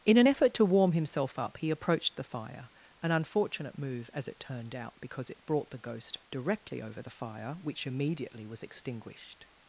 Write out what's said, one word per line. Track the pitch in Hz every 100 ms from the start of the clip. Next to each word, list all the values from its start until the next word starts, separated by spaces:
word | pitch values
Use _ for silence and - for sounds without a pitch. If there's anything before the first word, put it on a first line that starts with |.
In | - 226
an | 247
effort | 277 254
to | - 208
warm | 190 190
himself | 165 156 156 135 -
up | 120 -
he | 156
approached | 156 - 165 - -
the |
fire, | - 123 107 - 120 - - -
an | 165
unfortunate | 165 156 214 202 - 139 -
move | 139 123 117
as | 147 -
it | -
turned | - 127 117
out, | 127 117 -
because | - - 127
it | -
brought | - 151 -
the | 127
ghost | 120 113 - - _
directly | 139 131 214 - 127
over | 110 107
the | -
fire, | - 117 107 113 165
which | 151 - 139
immediately | 131 143 165 - 117 107
was | 113
extinguished. | - - - 117 107 104 - - - _